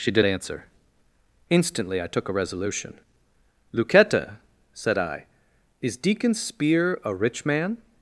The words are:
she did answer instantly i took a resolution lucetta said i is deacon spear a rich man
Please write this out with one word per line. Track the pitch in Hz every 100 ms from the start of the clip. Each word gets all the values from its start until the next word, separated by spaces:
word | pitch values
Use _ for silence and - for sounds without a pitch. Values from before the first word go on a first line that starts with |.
she | -
did | 107
answer | 101 95 - 76 - _ _ _ _ _ _ _ _
instantly | 175 170 - 92 92
i | 85
took | - -
a |
resolution | 95 87 90 101 - - - _ _ _ _ _ _ _
lucetta | 117 113 185 214 104 - 107 _ _ _
said | - - 98
i | 85 71 - _ _ _ _ _
is | 127 -
deacon | 180 214 240
spear | 220 - - 147 165 175 185
a | 107
rich | 92 117 -
man | 147 147 180 233 _ _